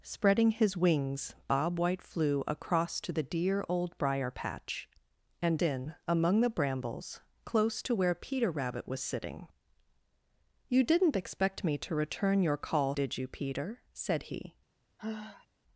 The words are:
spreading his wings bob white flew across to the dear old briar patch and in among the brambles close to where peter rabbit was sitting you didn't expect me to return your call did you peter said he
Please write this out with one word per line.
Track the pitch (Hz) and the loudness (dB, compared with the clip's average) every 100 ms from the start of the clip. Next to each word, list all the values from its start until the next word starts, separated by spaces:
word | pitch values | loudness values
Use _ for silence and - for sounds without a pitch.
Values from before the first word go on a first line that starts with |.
spreading | - - 202 202 226 | -14 2 4 6 4
his | 220 214 | 4 2
wings | 185 175 156 135 139 - - - | 4 4 4 2 -4 -8 -14 -2
bob | 135 160 170 | 0 0 0
white | 175 185 | 0 0
flew | - 170 151 143 - | -6 0 2 2 0
across | 156 - 165 170 - | -4 0 0 0 -4
to | - | -4
the | 156 | -4
dear | 135 165 180 196 - | -2 -2 0 -2 0
old | 180 175 - | -2 -2 -2
briar | 139 135 127 | 0 0 -2
patch | - 110 - - - - _ _ _ _ _ | -4 -6 -6 -8 -10 -12 _ _ _ _ _
and | 170 160 | 0 2
in | 165 131 135 - - | 0 0 -6 -8 0
among | 170 165 208 | 2 4 4
the | 240 | 2
brambles | 226 139 131 120 - - - _ _ | 0 -2 0 -4 -6 -10 -16 _ _
close | - 226 220 - | -2 2 2 -2
to | - | -2
where | 214 180 | 2 2
peter | 175 - 262 220 | 0 -4 -2 0
rabbit | 151 127 123 - | 0 -4 -4 -6
was | 131 | -6
sitting | - 120 80 71 175 _ _ _ _ _ _ _ _ _ _ _ _ | -4 -4 -6 -10 -14 _ _ _ _ _ _ _ _ _ _ _ _
you | 254 | 2
didn't | 240 339 349 196 | 4 4 4 2
expect | - - 190 - | -6 -2 -2 0
me | 170 147 | -2 -2
to | - | -2
return | 151 151 - 196 196 | -2 -2 0 2 4
your | 175 147 | 2 0
call | - 156 139 | 0 0 0
did | 143 139 - | 0 -2 -4
you | 131 | -8
peter | - 135 135 160 240 _ | -4 -4 -4 -6 -8 _
said | - - 156 | -10 -2 -2
he | - - - _ _ _ _ _ 214 220 214 - _ _ _ | -2 -8 -8 _ _ _ _ _ -8 -8 -10 -18 _ _ _